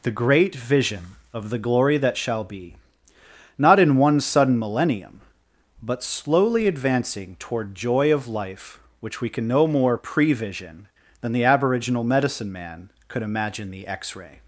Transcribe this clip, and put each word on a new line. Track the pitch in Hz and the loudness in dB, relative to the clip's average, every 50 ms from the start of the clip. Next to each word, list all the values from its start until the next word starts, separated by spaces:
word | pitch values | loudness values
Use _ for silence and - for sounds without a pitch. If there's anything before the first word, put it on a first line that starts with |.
| - | -4
"The | - | -4
great | 107 104 - 123 139 160 190 196 - | -2 0 2 4 4 4 4 2 -2
vision | 131 117 117 143 143 120 - 107 95 87 90 101 - _ _ | -10 0 2 2 2 2 0 -6 -8 -14 -16 -20 -20 _ _
of | - 113 104 107 | -10 -10 -6 -6
the | 117 117 | -6 -4
glory | 107 120 120 123 131 143 151 143 | -2 0 2 2 4 2 2 2
that | 135 123 120 | 0 0 -2
shall | - - 127 117 110 104 | -2 -4 -4 -4 -4 -6
be, | 90 101 95 90 87 - - _ _ _ _ _ _ _ _ _ - - - - - _ | -8 -12 -14 -14 -16 -20 -20 _ _ _ _ _ _ _ _ _ -20 -20 -20 -20 -20 _
not | - 139 160 190 196 | 4 6 6 8 8
in | 185 151 139 | 8 6 6
one | 131 139 147 147 147 | 6 6 4 4 2
sudden | 135 - - 147 139 131 127 | 0 2 2 4 4 4 2
millennium, | 117 110 104 104 120 165 165 120 98 76 50 - - - _ _ _ _ _ _ _ _ _ _ - 120 | 0 0 -2 -2 0 0 0 -2 -4 -6 -16 -20 -20 -20 _ _ _ _ _ _ _ _ _ _ -12 -6
but | 113 123 - - | -6 -6 -6 -6
slowly | - - - - 143 151 180 196 233 233 233 220 | -10 -10 -8 -2 2 2 4 4 2 0 0 0
advancing | 202 170 139 127 135 131 123 113 - - 104 95 90 92 | 0 -2 0 0 0 0 0 -2 -4 -8 -10 -12 -12 -14
toward | _ - - 120 113 107 101 98 | _ -10 -6 -6 -6 -6 -6 -10
joy | 90 110 120 120 135 143 151 | -6 -2 0 0 2 4 2
of | 151 143 123 | 2 0 0
life | 120 110 107 101 95 95 - - - - - _ _ _ _ | -6 -6 -6 -6 -8 -10 -14 -18 -20 -20 -20 _ _ _ _
which | - 110 - - | -12 -12 -8 -6
we | 123 113 | -8 -6
can | - 131 113 | -4 -4 -4
no | 113 123 143 160 | 0 2 2 2
more | 160 151 139 127 127 120 | 4 2 2 2 2 2
prevision | 113 - - - 156 151 156 139 113 110 98 90 - 95 85 80 85 101 _ _ _ _ _ _ _ | 0 -4 -4 0 2 2 2 2 -2 -4 -8 -8 -12 -14 -14 -18 -20 -20 _ _ _ _ _ _ _
than | - 120 117 | -6 -4 -2
the | 123 120 | 2 4
aboriginal | 123 139 135 139 131 127 123 113 123 127 120 117 | 4 4 4 4 0 0 0 0 -2 -2 -2 0
medicine | 117 127 139 135 139 - - 113 101 | 2 2 2 0 0 -4 -6 -10 -10
man | 92 90 87 82 82 82 92 98 _ _ _ _ | -10 -10 -12 -12 -14 -16 -18 -20 _ _ _ _
could | - 120 107 | -8 -6 -6
imagine | 104 107 110 107 107 101 - 107 95 | -4 -4 -4 -4 -4 -6 -8 -10 -10
the | 95 95 98 | -12 -12 -10
X | 98 95 - - - - | -10 -10 -10 -10 -14 -14
ray! | 98 90 76 67 - _ | -14 -18 -18 -20 -20 _